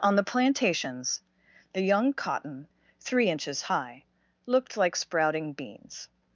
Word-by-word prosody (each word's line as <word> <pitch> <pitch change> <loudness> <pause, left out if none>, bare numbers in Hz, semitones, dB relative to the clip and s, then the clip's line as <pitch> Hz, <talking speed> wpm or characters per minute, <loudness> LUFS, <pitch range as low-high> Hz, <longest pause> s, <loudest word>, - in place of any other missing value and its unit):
On 200 0 +5
the 200 - +5
plantations, 195 - +1 0.5
the 190 - -1
young 200 +7 +4
cotton, 145 - -5 0.3
three 250 -5 +2
inches 145 -4 -3
high, 125 +3 -3 0.4
looked 255 0 +1
like 185 -4 +2
sprouting 155 -2 0
beans. 135 - -12
175 Hz, 125 wpm, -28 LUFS, 145-220 Hz, 0.5 s, On